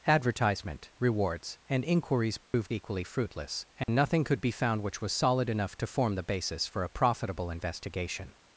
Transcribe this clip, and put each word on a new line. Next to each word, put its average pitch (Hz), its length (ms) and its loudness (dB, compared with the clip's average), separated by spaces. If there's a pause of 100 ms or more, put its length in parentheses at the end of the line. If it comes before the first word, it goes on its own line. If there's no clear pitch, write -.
Advertisement, 117 880 2
rewards, 104 640 0 (100)
and 131 160 2
inquiries 131 540 2
proved - 340 -2
equally 98 320 -2
fruitless, - 640 -6 (100)
and 117 200 0
nothing 143 280 4
could 135 160 2
be 123 120 0
found 113 320 0
which - 180 -6
was 104 100 -4
solid 127 380 2
enough 104 260 -2
to 117 120 -4
form 113 260 0
the 92 80 -2
basis 87 460 -4
for 95 160 -4
a 87 60 -4
profitable 95 600 0
investigation. 87 840 -6 (200)